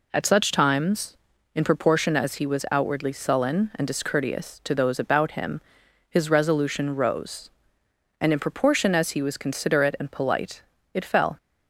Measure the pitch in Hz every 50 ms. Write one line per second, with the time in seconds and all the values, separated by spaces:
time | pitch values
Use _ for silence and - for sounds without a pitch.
0 | _ _ - - - - 202 202 - - - - 143 143 139 139 151 180 208 -
1 | - - _ _ _ _ _ _ _ _ _ 156 156 - 160 - - 165 160 156
2 | - 175 156 139 123 - - - 147 139 139 139 - - - 143 139 - 143 139
3 | 143 135 139 - - - 135 131 123 127 151 185 220 214 - - 143 131 135 -
4 | - - - 151 135 120 - - - - - - _ - 143 135 131 127 127 -
5 | 123 - 143 147 156 160 - - - - - 156 _ _ _ _ _ _ _ _
6 | _ _ - 180 156 156 156 151 151 165 160 147 143 139 - - 143 143 139 135
7 | 127 113 - - - - - - - - _ _ _ _ _ _ _ _ _ _
8 | _ _ _ _ - 160 156 143 - 156 - - - 277 294 - - 202 175 165
9 | 160 - - 147 139 143 139 - - 139 131 - - 165 160 147 143 143 143 -
10 | 147 139 - - 139 131 95 - - - - - _ _ _ _ _ _ _ 185
11 | - - - 190 107 - - - _ _ _ _ _